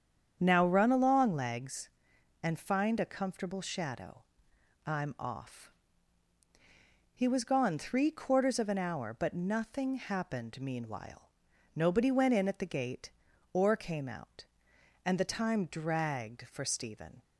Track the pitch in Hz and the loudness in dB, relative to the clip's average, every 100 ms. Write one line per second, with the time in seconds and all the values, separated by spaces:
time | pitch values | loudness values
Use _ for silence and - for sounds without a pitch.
0 | _ _ _ _ 180 180 180 190 226 254 | _ _ _ _ 4 6 6 6 6 6
1 | 262 269 247 151 123 120 135 - - _ | 6 6 4 2 -2 -4 -8 -12 -14 _
2 | _ _ _ _ 165 160 - 196 214 226 | _ _ _ _ -4 -4 -2 0 2 0
3 | 175 - 190 - 185 190 - - 156 113 | -2 -4 -6 -4 -6 -6 -6 -4 -4 -6
4 | 92 - _ _ _ _ _ _ - 151 | -12 -16 _ _ _ _ _ _ -6 -4
5 | 147 - 123 95 - - - _ _ _ | -4 -6 -6 -6 -12 -20 -20 _ _ _
6 | _ _ _ _ _ _ - - _ _ | _ _ _ _ _ _ -20 -20 _ _
7 | _ _ 254 254 226 262 233 151 - 254 | _ _ 0 0 2 2 2 0 -2 0
8 | 302 - - 262 262 247 214 196 180 165 | 0 -2 2 2 4 0 -2 -2 -2 -4
9 | 110 120 170 175 185 220 220 - 262 262 | -6 -2 -2 -2 -2 -2 -4 -4 -4 -4
10 | - 196 175 127 113 127 135 123 113 101 | -4 -4 -4 -6 -8 -8 -6 -6 -6 -10
11 | - - _ _ _ _ _ 156 165 185 | -10 -18 _ _ _ _ _ 0 2 4
12 | 254 262 262 233 190 - 190 143 123 - | 2 4 4 4 2 -2 -4 -4 -4 -8
13 | - _ _ _ _ 180 202 220 - 156 | -14 _ _ _ _ 2 2 2 -2 -6
14 | 131 90 - - - _ _ _ _ _ | -6 -10 -14 -20 -20 _ _ _ _ _
15 | - 185 190 - 226 220 170 160 160 160 | -2 0 0 0 0 0 -2 -4 -2 0
16 | 160 135 110 120 - - 135 - 117 107 | 0 -2 -6 -12 -14 -8 -4 -4 -6 -10
17 | 82 123 _ | -14 -16 _